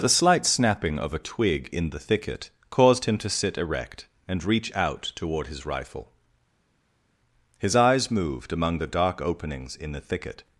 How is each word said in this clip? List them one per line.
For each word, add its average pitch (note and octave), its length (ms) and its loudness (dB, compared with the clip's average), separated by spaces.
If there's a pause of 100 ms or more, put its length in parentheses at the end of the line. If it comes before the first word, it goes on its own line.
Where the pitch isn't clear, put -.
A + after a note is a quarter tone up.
The B2+ 160 4
slight F3 300 4
snapping G2+ 500 2
of D2 160 -4
a D#2+ 60 -4
twig D#2+ 520 -2
in E2 200 -2
the C#2+ 80 -10
thicket - 500 -4 (220)
caused B2+ 340 6
him G#2+ 140 0
to G#2+ 100 -6
sit - 300 -2
erect, D#2 480 -4 (200)
and F#2 160 -4
reach A2 320 0
out E2 380 -2
toward D#2 320 -4
his C#2 180 -12
rifle. C2+ 480 -8 (1500)
His G2 160 0
eyes B2 360 4
moved D#2+ 420 -2
among E2 240 0
the D#2 160 -4
dark F2 300 0
openings D2 520 -6
in D2+ 180 -10
the C#2+ 100 -8
thicket. - 420 -8 (160)